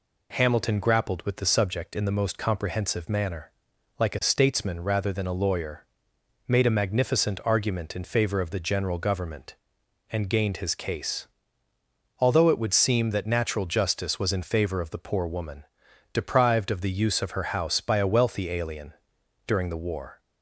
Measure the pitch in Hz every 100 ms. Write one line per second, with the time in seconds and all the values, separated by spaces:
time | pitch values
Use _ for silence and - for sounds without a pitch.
0 | _ _ _ - 127 120 - 104 104 113
1 | - 92 - - 98 - 98 87 82 104
2 | 101 101 98 - - 107 92 113 101 -
3 | 85 104 98 82 - _ _ _ _ _
4 | 110 101 - - 135 - 101 85 90 101
5 | 98 95 92 92 98 92 78 76 _ _
6 | _ _ _ _ - 123 120 107 101 110
7 | 131 - - 95 - 110 104 90 80 92
8 | 90 117 107 98 85 92 85 98 95 87
9 | 104 95 85 73 - - _ _ _ _
10 | _ 110 98 110 107 92 90 - - 82
11 | - - - _ _ _ _ _ _ _
12 | _ _ 127 139 165 151 110 - - 120
13 | 113 101 98 120 117 110 90 110 95 -
14 | 85 - 95 95 - 110 101 92 85 -
15 | - 98 85 87 80 71 - _ _ _
16 | _ - - 131 123 113 98 95 95 92
17 | 107 - 98 95 87 98 78 - - 107
18 | 98 110 123 - 87 87 80 76 73 -
19 | _ _ _ _ - 104 90 85 85 78
20 | 67 - _ _